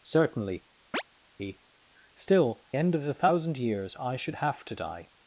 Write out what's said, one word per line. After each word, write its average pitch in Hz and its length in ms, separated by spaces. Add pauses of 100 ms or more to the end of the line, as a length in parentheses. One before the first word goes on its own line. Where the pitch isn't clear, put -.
"Certainly," 104 600 (720)
he; 98 220 (520)
"still, 156 500 (100)
end 165 220
of 143 80
the 143 100
thousand 165 420
years 104 420
I 131 180
should - 260
have - 220
to - 100
die! 85 380 (160)